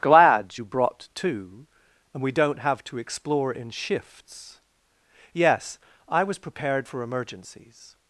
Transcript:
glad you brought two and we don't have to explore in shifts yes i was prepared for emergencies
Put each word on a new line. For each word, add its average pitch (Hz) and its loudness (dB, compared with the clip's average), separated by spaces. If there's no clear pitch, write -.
glad 131 6
you 117 -10
brought 123 -2
two 107 -8
and 131 -8
we 135 -2
don't 143 0
have 135 -2
to 135 -14
explore 135 -4
in 117 -12
shifts - -10
yes 165 0
i 170 0
was 196 -6
prepared 139 -6
for 131 -10
emergencies 117 -12